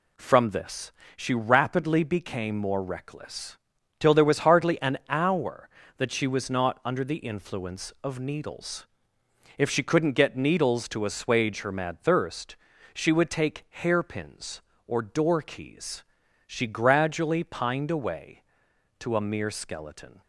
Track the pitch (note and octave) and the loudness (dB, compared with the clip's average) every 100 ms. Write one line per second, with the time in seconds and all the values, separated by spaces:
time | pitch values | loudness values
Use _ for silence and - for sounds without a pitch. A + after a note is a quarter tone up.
0 | _ _ - B2+ A#2 F#2 - - - _ | _ _ 4 4 6 -4 -8 -14 -14 _
1 | - - - A#2+ A2 B2+ C#3+ F3+ D#3 D#3 | -20 -12 -4 -4 6 6 6 0 2 0
2 | D#3 F3 - B2+ A2 G#2 G2+ G2 F#2 E2+ | 2 -2 -4 -6 -4 -4 -2 -2 -4 -8
3 | - - - - - - _ _ _ _ | -10 -20 -16 -14 -14 -18 _ _ _ _
4 | D#3 D3+ D3+ D3 D#3 E3+ E3+ E3 C3+ C3+ | 6 6 6 4 6 6 6 0 -2 -4
5 | - D3 F3+ F#3 G2+ - - - - _ | -4 0 0 0 -4 -8 -20 -20 -20 _
6 | B2+ - C#3 B2+ - B2+ B2+ - A#2+ B2+ | -4 -2 -2 -2 -2 0 0 0 -6 -4
7 | C3+ D3 A#2 G#2 - G2+ F2+ F2+ - _ | -4 -6 -6 -8 -8 -8 -6 -8 -12 _
8 | C#3 B2+ C3 D3 A#2+ C#2 - - - _ | -10 -8 -8 -8 -8 -10 -12 -12 -14 _
9 | _ _ _ _ - - C#3 - B2+ E3 | _ _ _ _ -20 0 2 2 2 2
10 | D#3 C3+ C3+ B2+ C#3 F3 C3+ A#2+ - A2+ | 4 4 2 2 0 4 2 2 -4 -4
11 | G2+ - - A#2 A2 G2+ G#2 F#2+ F2 E2+ | -4 -4 2 2 2 -4 -8 -6 -8 -2
12 | - F3 E2+ - - - _ _ - - | 2 2 0 -10 -16 -20 _ _ -18 -2
13 | - D#3+ E3+ - D#3 - _ - E3+ F3 | 2 2 2 0 -2 -4 _ -6 0 0
14 | - - D2+ G#1+ - - _ _ - A#2 | 0 -10 -12 -14 -14 -14 _ _ -4 -4
15 | G#2+ D#3 D#3 E3 - - C#2 G1+ - - | -2 0 2 0 -4 -16 -16 -16 -14 -14
16 | _ _ _ _ _ - A#2 A2 A#2+ C#3 | _ _ _ _ _ -6 -6 2 4 6
17 | D#3 D3+ D#3+ E3 E3 - B2 C3 D3 E3 | 4 0 -2 -2 -4 -4 -2 -2 -2 -4
18 | G#2+ D#2+ - - _ _ _ _ _ _ | -4 -6 -12 -20 _ _ _ _ _ _
19 | B2 A2 G#2 G#2+ G#2+ - - D#2+ D2+ - | -4 -2 -2 -4 -4 -8 -12 -12 -12 -16
20 | B1+ F#2+ | -20 -20